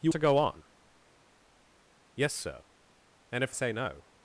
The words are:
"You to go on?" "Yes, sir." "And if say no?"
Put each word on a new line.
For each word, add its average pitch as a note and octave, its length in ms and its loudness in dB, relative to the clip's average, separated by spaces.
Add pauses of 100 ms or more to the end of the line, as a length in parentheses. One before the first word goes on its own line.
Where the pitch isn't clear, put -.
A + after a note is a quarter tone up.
"You D#3+ 100 4
to D#3+ 60 0
go D3 200 6
on?" A#2+ 240 0 (1500)
"Yes, C#3+ 180 -2
sir." C2 300 -10 (720)
"And A#2+ 100 0
if - 100 -4
say B2 200 -2
no?" G#2+ 320 -6 (200)